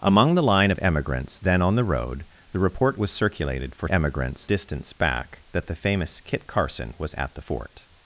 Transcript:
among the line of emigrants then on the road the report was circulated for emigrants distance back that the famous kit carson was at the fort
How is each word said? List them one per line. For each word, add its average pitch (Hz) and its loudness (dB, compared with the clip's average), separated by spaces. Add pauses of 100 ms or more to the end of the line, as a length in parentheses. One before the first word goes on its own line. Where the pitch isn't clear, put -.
among 107 6
the 180 4
line 98 6
of 87 0
emigrants 69 0
then 90 4
on 92 2
the 123 0
road 65 -2 (280)
the 95 -2
report 95 2
was 104 -2
circulated 67 -2
for - -6
emigrants 69 0
distance - -4
back 64 -4 (120)
that 87 -2
the 82 -8
famous 98 -2
kit - -8
carson 65 -4
was - -6
at 71 -6
the - -12
fort - -10 (180)